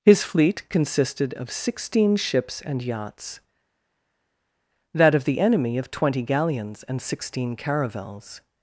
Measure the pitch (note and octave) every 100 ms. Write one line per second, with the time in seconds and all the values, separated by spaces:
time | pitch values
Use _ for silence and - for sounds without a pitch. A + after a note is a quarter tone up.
0 | - G3+ - E3 D#3 - - E3 D3 -
1 | C3 - C3+ - B2 - - - - A3+
2 | G#3 G3+ - C3 B2 - - C3 B2 A2
3 | G#2 - - - _ _ _ _ _ _
4 | _ _ _ _ _ _ _ _ _ D#3+
5 | D#3+ D3 C3 C3+ G#3 G#3+ A#2+ B2 - -
6 | D3 B2+ A#2+ C#3 E3 C3 G#2 G#2+ - B2+
7 | - C#3 - C3 B2 A#2 C#3 D3 B2+ G#2
8 | G2 G2+ - - _ _